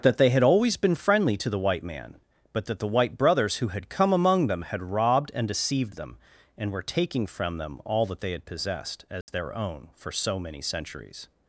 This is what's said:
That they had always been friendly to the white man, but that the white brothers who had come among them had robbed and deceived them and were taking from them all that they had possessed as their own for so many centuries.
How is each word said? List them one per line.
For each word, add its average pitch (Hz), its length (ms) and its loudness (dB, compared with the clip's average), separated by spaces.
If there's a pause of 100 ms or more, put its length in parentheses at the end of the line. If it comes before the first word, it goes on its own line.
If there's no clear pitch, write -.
That 131 160 6
they 131 140 8
had 131 100 4
always 196 360 6
been 185 180 2
friendly 202 420 2
to 113 140 -4
the 101 100 -2
white 95 240 0
man, 71 380 -10 (320)
but 110 140 -4
that 107 120 -4
the 107 80 -2
white 113 300 2
brothers 135 400 2
who 117 100 -2
had 92 220 -8
come 190 240 2
among 180 340 2
them 87 140 -2
had 92 200 -6
robbed 117 520 2
and 120 120 -2
deceived 104 520 -4
them 64 180 -10 (420)
and 104 140 -4
were 98 100 -4
taking 139 460 -2
from 85 300 -4
them 76 260 -8
all 110 220 0
that 95 160 -8
they 95 100 -2
had 82 140 -8
possessed - 640 -8
as 92 220 -10
their 87 220 -6
own 87 420 -6
for - 160 -10
so 98 280 -4
many 78 220 -10
centuries. 71 680 -10 (180)